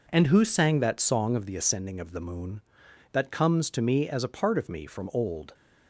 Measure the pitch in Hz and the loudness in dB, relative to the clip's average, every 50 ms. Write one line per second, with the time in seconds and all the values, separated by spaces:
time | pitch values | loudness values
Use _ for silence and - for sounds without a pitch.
0 | _ _ - 165 175 135 165 208 226 220 - - 160 156 156 143 123 113 - - | _ _ 2 4 4 6 6 6 6 4 4 2 4 4 4 4 2 0 0 0
1 | - - 131 113 107 113 120 120 98 98 95 90 - - 110 95 95 95 95 92 | 0 2 2 2 2 0 0 -2 -2 -6 -6 -2 -2 -2 -2 -2 -6 -8 -8 -8
2 | 87 85 85 85 85 87 87 87 90 92 98 104 _ _ _ _ - - - - | -10 -8 -8 -10 -8 -8 -8 -8 -8 -8 -10 -12 _ _ _ _ -20 -20 -20 -20
3 | _ _ - 135 135 - - - 160 165 170 165 156 - - 131 113 120 131 139 | _ _ -2 -2 -2 -2 -2 0 2 2 4 2 0 -2 -2 -2 0 2 2 0
4 | 147 165 151 127 123 123 - - - 208 233 160 - - 87 80 76 71 - - | 0 -2 -4 -6 -6 -6 -4 -2 -2 0 0 -2 -4 -4 -10 -10 -10 -12 -10 -10
5 | 92 98 - 120 117 98 82 78 76 71 - _ _ _ _ _ _ | -10 -4 -4 -4 -2 -2 -4 -8 -12 -16 -20 _ _ _ _ _ _